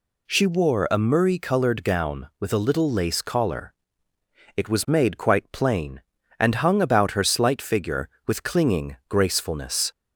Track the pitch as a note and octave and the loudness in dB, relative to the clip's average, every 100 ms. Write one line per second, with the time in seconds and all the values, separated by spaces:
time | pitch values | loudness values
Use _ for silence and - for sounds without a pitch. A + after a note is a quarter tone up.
0 | _ _ _ - G3 E3+ E3 A2+ D#2 G#2 | _ _ _ 0 0 2 2 2 0 0
1 | A2 D3+ F#3 F3+ - C3 B2+ A2 - F2 | 2 2 2 0 0 0 2 0 -2 0
2 | D#2 C#2+ C2+ _ F#2+ G#2+ G#2+ D3 D#3 A2 | -2 -6 -12 _ -4 0 0 0 0 0
3 | F2 - - A#2+ G#2+ B1+ - _ _ _ | -2 -4 -4 -2 -2 -4 -10 _ _ _
4 | _ _ _ _ - - G2 G#2+ - D#3+ | _ _ _ _ -8 -6 -2 -2 2 2
5 | A#2 F2 - G2+ _ - C3+ G2+ D2 C2+ | 2 0 2 2 _ -2 0 0 -4 -12
6 | _ _ _ _ A#2 A#2 D#3 G3+ D#3 A2+ | _ _ _ _ 0 2 2 2 4 4
7 | G2+ G#2 F#2+ - A#2+ C#3 - G#2+ E2 C#2 | 2 2 0 2 0 0 -2 -2 -2 -6
8 | C#2 _ - A2+ - F3+ D3 F2 C#2+ C#2 | -6 _ -6 -4 -2 0 2 0 -4 -12
9 | _ G2+ F#2+ - - D2+ C2 - - _ | _ 0 2 0 -4 -8 -6 -4 -4 _
10 | _ | _